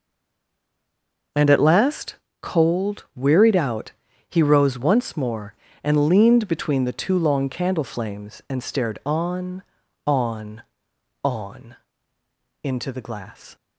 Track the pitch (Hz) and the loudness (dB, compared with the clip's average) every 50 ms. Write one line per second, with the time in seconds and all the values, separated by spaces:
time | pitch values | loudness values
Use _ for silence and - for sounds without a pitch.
0 | _ _ _ _ _ _ _ _ _ _ _ _ _ _ _ _ _ _ _ _ | _ _ _ _ _ _ _ _ _ _ _ _ _ _ _ _ _ _ _ _
1 | _ _ _ _ _ _ _ 147 147 143 147 - 143 156 165 190 240 285 - - | _ _ _ _ _ _ _ 2 4 4 6 6 6 4 4 4 4 2 -2 -6
2 | - - - _ _ _ _ _ - - - 170 160 165 170 185 190 202 208 - | -14 -16 -18 _ _ _ _ _ -14 -2 2 2 2 2 2 0 -2 -4 -6 -8
3 | - _ _ 127 131 139 151 180 220 226 196 180 147 127 113 107 - - _ _ | -14 _ _ -2 0 2 4 6 6 4 4 2 0 0 -4 -6 -8 -12 _ _
4 | _ _ _ _ _ _ - 170 156 143 147 147 143 139 123 120 123 151 202 247 | _ _ _ _ _ _ 0 0 4 4 4 4 4 2 0 0 0 2 2 2
5 | - - - 160 135 120 113 107 104 104 _ _ _ _ _ _ - 151 151 151 | 0 -2 -6 -4 -4 -2 -4 -6 -8 -12 _ _ _ _ _ _ -2 0 2 2
6 | 147 151 175 202 220 233 240 240 214 180 160 - - - 143 135 127 123 123 - | 4 4 4 6 6 6 4 4 2 0 -4 -4 -2 -2 0 0 0 -2 -4 -6
7 | - - 190 180 165 151 143 135 139 135 - - 180 185 190 170 135 - - 120 | -4 -2 0 0 2 0 0 0 -2 -4 -4 -4 -2 -2 -2 -2 -4 -6 -6 -6
8 | 113 107 101 101 104 104 - - _ _ 131 127 - - - 143 120 113 107 - | -6 -6 -6 -10 -12 -14 -16 -20 _ _ -8 -6 -6 -6 -4 -4 -4 -4 -6 -6
9 | _ 143 151 160 170 175 180 185 180 180 180 190 - _ _ _ _ _ _ _ | _ -4 -4 -2 -2 -4 -6 -6 -8 -8 -10 -12 -14 _ _ _ _ _ _ _
10 | _ 147 143 131 120 117 113 110 107 107 107 110 - _ _ _ _ _ _ _ | _ -2 0 0 0 -2 -4 -8 -10 -12 -14 -16 -18 _ _ _ _ _ _ _
11 | _ _ _ _ - 139 123 110 101 98 - - - 117 117 _ _ _ _ _ | _ _ _ _ -4 -4 -4 -4 -8 -10 -12 -16 -20 -20 -20 _ _ _ _ _
12 | _ _ _ _ _ _ _ _ _ _ _ _ - 139 127 123 - 135 117 127 | _ _ _ _ _ _ _ _ _ _ _ _ -6 -4 -4 -4 -4 -6 -8 -8
13 | 110 - 113 104 95 95 - - - - - _ _ _ _ | -10 -8 -10 -10 -10 -14 -18 -20 -20 -20 -20 _ _ _ _